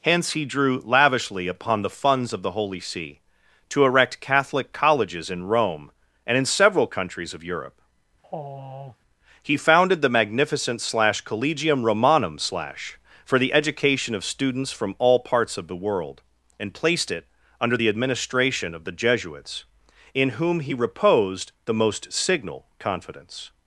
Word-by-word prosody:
Hence 170 +1 +2
he 155 -1 -3
drew 135 -1 0
lavishly 120 -7 +3
upon 110 +4 -2
the 100 - -3
funds 130 -4 0
of - - -6
the - - -4
Holy 100 -4 -5
See 80 -4 -9 0.5
to 140 -1 +4
erect 130 -1 +4
Catholic 140 -1 0
Colleges 90 - +1
in 90 -1 -7
Rome 100 -8 -1 0.3
and 120 - +2
in 135 - +1
several 125 - +5
countries - - -7
of - - -16
Europe. - - -9 1.6
He 145 - 0
founded 175 +6 +5
the - - +4
magnificent 120 +3 0
slash 110 -2 +1
Collegium 145 +2 -1
Romanum/ 115 - +3
slash - - -6 0.3
for 130 - +2
the 130 +1 +1
education 140 -5 +2
of - - -5
students 135 -1 -3
from 95 - -6
all 125 0 +5
parts 120 -2 -1
of 95 -4 -9
the 90 - -10
world, 100 +3 -5 0.4
and 100 -2 -8
placed 165 - 0
it 85 - -6 0.3
under 120 +1 +1
the 115 -2 +1
administration 125 -2 0
of 80 - -15
the 95 - -9
Jesuits, 95 -6 -2 0.5
in 135 0 +2
whom 170 +4 -1
he 145 -3 -5
reposed 115 - +1
the - - -2
most 110 -3 -1
signal - - -1
confidence. - - -8
125 Hz, 150 wpm, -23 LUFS, 105-140 Hz, 1.6 s, several